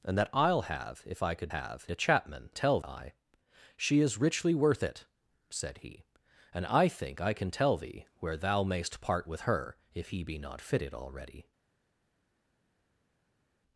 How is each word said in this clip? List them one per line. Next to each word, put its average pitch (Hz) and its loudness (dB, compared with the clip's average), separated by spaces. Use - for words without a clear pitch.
And 190 2
that - 2
I'll 147 4
have, - -6
if - -6
I 85 2
could - -8
have 65 -8
a 87 -4
chapman, - 0
tell 135 2
I. 67 -8
She 147 4
is 127 2
richly 165 2
worth 147 4
it, - -4
said - -8
he; - -16
and 90 -2
I 151 4
think, 71 -4
I 104 2
can 95 -2
tell 131 4
thee - -10
where 80 -2
thou 98 2
mayst 92 0
part - 0
with 80 -6
her, 76 0
if 87 -6
he 90 -4
be 78 -6
not 71 -10
fitted - -2
already. 67 -12